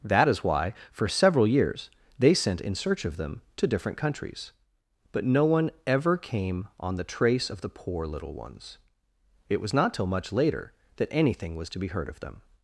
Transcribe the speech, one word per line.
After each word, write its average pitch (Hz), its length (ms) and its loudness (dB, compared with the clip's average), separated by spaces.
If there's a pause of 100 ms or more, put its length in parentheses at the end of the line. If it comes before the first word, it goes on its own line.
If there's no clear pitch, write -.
That 110 240 4
is 117 160 2
why 82 300 0 (180)
for - 160 0
several 156 400 4
years 113 420 0 (280)
they 135 160 6
sent 95 280 0
in 101 140 -4
search - 300 -2
of 80 120 -4
them 78 240 -6 (160)
to - 100 2
different - 300 -2
countries, - 540 -6 (600)
but - 140 -4
no 131 200 4
one 160 260 2 (160)
ever 151 300 2
came 92 500 -4 (120)
on 92 160 -4
the 90 80 -4
trace 123 460 0
of - 140 -10
the - 80 -8
poor 82 380 -6
little 73 280 -8
ones. 60 440 -16 (680)
It 101 120 2
was 104 120 -4
not 156 220 2
till 92 120 -2
much 92 260 -2
later 131 400 0 (240)
that - 140 -2
anything 113 440 0
was 80 160 -8
to - 80 -8
be 95 80 -4
heard 82 220 -6
of 76 100 -14
them. - 220 -12 (220)